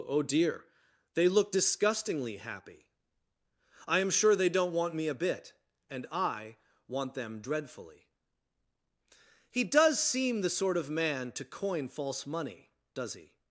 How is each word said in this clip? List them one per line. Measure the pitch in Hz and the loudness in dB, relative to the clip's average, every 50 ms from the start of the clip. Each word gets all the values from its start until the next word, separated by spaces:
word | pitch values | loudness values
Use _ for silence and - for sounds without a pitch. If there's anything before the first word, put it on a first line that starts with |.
| - | -4
Oh | - 139 151 143 | 0 0 0 0
dear, | - 135 156 170 160 113 - - _ _ _ _ _ _ _ _ _ _ | 2 2 2 2 2 0 -4 -12 _ _ _ _ _ _ _ _ _ _
they | 165 175 | 2 4
look | 180 185 208 196 202 | 6 6 4 2 4
disgustingly | - 190 - - - - 202 208 220 - - 220 180 147 127 117 104 | 0 0 2 0 0 2 2 2 2 0 -4 -4 -2 -2 -2 -4 -6
happy! | 95 - 120 104 95 _ - 85 76 _ _ _ _ _ _ _ _ _ _ _ _ _ _ _ _ _ _ _ - - | -8 -10 -10 -10 -10 _ -18 -20 -20 _ _ _ _ _ _ _ _ _ _ _ _ _ _ _ _ _ _ _ -18 -4
I | - 165 185 | 0 2 2
am | 190 190 | 2 2
sure | - - 214 214 208 | 2 4 6 6 6
they | 180 185 175 | 6 4 2
don't | 170 185 180 180 165 | 4 2 0 2 2
want | 170 170 170 165 | 0 0 0 -2
me | 156 160 | -2 -2
a | 156 139 | -2 -2
bit, | 120 170 185 135 98 - - _ _ _ _ _ _ _ _ | 0 0 -2 -2 -2 -8 -20 _ _ _ _ _ _ _ _
and | 139 127 127 - | -8 -8 -8 -6
I | 156 175 190 160 120 107 110 110 117 _ _ _ _ _ _ | -2 -2 0 0 -2 -4 -10 -12 -16 _ _ _ _ _ _
want | - 120 135 135 131 - | -6 -4 -4 -4 -4 -6
them | 135 120 110 110 107 | -8 -8 -6 -8 -10
dreadfully. | 107 123 151 156 151 - - - 90 80 78 - _ _ _ _ _ _ _ _ _ _ _ _ _ _ _ _ _ _ _ _ _ _ - _ _ _ _ _ _ _ | -6 -4 -4 -4 -4 -8 -16 -16 -16 -18 -18 -20 _ _ _ _ _ _ _ _ _ _ _ _ _ _ _ _ _ _ _ _ _ _ -20 _ _ _ _ _ _ _
He | - 254 240 | -2 -2 -2
does | 175 - 294 320 311 269 - | 4 6 6 6 6 4 4
seem | - - - 262 262 254 240 214 | 0 0 0 2 0 0 0 0
the | 185 175 | 0 -2
sort | - - 190 190 180 | 0 0 0 0 0
of | 175 147 139 | 0 -2 -2
man | 151 160 165 156 143 131 127 123 - | -2 0 0 0 0 -2 -6 -6 -8
to | - 127 | -10 -10
coin | - - - 202 196 185 156 135 | -10 -8 -6 -4 -4 -2 -4 -4
false | 120 - - 143 139 131 - - | -6 -6 -6 -6 -4 -6 -6 -8
money, | 139 151 170 151 120 92 - - _ _ _ _ _ _ | -6 -6 -6 -6 -6 -10 -14 -20 _ _ _ _ _ _
does | 131 127 107 - | -8 -6 -6 -8
he? | 92 78 78 _ _ _ _ | -12 -16 _ _ _ _ _